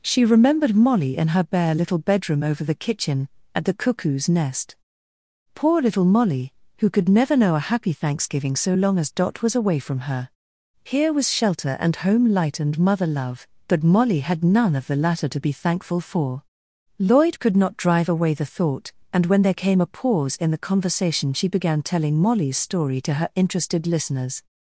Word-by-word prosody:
She 250 -2 +3
remembered 240 +3 +5
Molly 215 - +3
in 160 +3 0
her 185 +3 +2
bare 170 -2 0
little 175 +2 -1
bedroom 165 -3 0
over 150 +1 -3
the 160 0 -2
kitchen, 145 -10 -3 0.2
at - - -3
the 190 - +1
Cuckoo's 160 - -2
Nest. 160 -7 -1 0.8
Poor 320 +3 +2
little 205 -6 +1
Molly, 180 - +2 0.3
who 215 - +2
could 200 -2 0
never 255 +9 +4
know 205 -9 +4
a 150 -1 -2
happy 225 -6 -1
Thanksgiving 145 -2 -3
so 185 +7 +1
long 190 0 +2
as 155 -4 -2
Dot 180 +4 -3
was 230 +1 0
away 200 -10 +1
from 135 0 -6
her! 130 -2 -6 0.6
Here 300 +4 0
was 280 -5 +1
shelter 160 - -1
and 165 -1 0
home 225 +6 +3
light 170 -7 0
and 150 +2 -2
mother 190 -1 +2
love, 130 -4 -5 0.2
but 170 -3 +1
Molly 190 - +4
had 175 +3 -3
none 195 0 +4
of 135 -1 -4
the 140 - -2
latter 165 +1 0
to 145 +2 -6
be 145 +1 -2
thankful 175 +2 -3
for. 150 -6 -4 0.5
Lloyd 275 - +4
could 225 -5 +1
not 190 -1 +1
drive 170 -1 +1
away 165 -2 +1
the 150 0 -5
thought, 145 -2 -4 0.2
and 180 -2 +2
when 200 +2 +4
there 195 -1 +3
came 185 +1 +1
a - - +2
pause 170 - -2
in 165 -2 -1
the 160 - -2
conversation 175 -6 -1
she 190 +8 -1
began 170 -5 -1
telling 155 -1 -1
Molly's 175 - +1
story 140 -8 -2
to 150 0 -3
her 170 +3 -2
interested 180 -2 -1
listeners. 140 -6 -3
175 Hz, 190 wpm, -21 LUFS, 150-200 Hz, 0.8 s, remembered